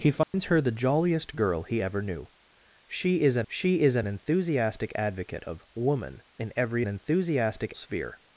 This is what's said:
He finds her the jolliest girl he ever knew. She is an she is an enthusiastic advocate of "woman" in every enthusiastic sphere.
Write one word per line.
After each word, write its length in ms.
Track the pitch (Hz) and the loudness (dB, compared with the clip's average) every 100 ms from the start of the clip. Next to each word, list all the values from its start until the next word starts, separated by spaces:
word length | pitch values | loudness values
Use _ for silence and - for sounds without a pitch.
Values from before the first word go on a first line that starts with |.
He 80 | 151 | 2
finds 360 | - - 190 | 2 0 0
her 160 | - 165 | 2 2
the 100 | 131 | 4
jolliest 640 | 113 127 147 175 160 - | 2 2 4 4 0 -2
girl 260 | 151 101 82 | 0 2 2
he 180 | 82 117 | 0 -2
ever 220 | 95 101 | 0 -2
knew. 280 | 98 85 71 _ _ _ - - - | -2 -6 -8 _ _ _ -20 -20 -10
She 340 | - 180 180 | -2 0 4
is 160 | 147 123 | 4 4
an 100 | 110 | -2
she 340 | - 185 180 | -2 0 4
is 160 | 143 123 | 4 4
an 100 | 107 | -2
enthusiastic 880 | 101 - 175 175 139 110 - 110 | -4 0 0 2 0 0 -2 -6
advocate 520 | - 107 92 90 - - | -2 -4 -4 -8 -8 -10
of 200 | 82 - | -12 -10
"woman" 480 | 113 123 143 71 65 - - | -2 0 0 -4 -12 -20 -10
in 140 | 110 | -6
every 300 | 120 120 120 110 | -2 -2 0 -2
enthusiastic 840 | 101 - 175 170 139 110 - 107 | -4 0 0 2 0 0 -2 -8
sphere. 480 | - - 92 62 - _ | -8 -6 -6 -6 -10 _